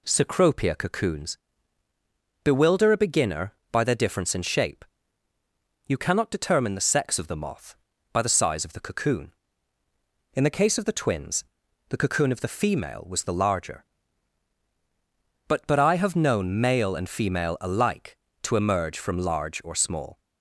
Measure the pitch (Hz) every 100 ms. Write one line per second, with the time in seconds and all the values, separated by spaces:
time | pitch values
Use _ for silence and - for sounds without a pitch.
0 | - - 143 - 180 - 90 76 95 -
1 | 95 76 76 - _ _ _ _ _ _
2 | _ _ _ _ 147 135 160 185 214 214
3 | 208 151 113 76 95 _ _ 117 117 120
4 | 107 - 87 92 87 160 95 - - _
5 | _ _ _ _ _ _ _ _ - 135
6 | - 190 226 202 - 165 117 95 - -
7 | - - 80 80 71 - - - _ _
8 | _ 117 113 - 87 80 82 - - -
9 | 151 104 73 _ _ _ _ _ _ _
10 | _ _ _ - 143 - 208 - 214 -
11 | - 82 67 - - _ _ _ _ 127
12 | 147 - 131 123 - - 208 180 76 53
13 | 90 90 - 87 98 92 - - _ _
14 | _ _ _ _ _ _ _ _ _ _
15 | _ _ _ _ _ 151 - 143 147 175
16 | 202 170 151 110 92 101 123 127 101 82
17 | 92 - 104 90 85 85 92 98 120 71
18 | - _ _ _ - 113 104 92 80 -
19 | - 90 90 78 78 - 82 82 - 80
20 | 64 - _ _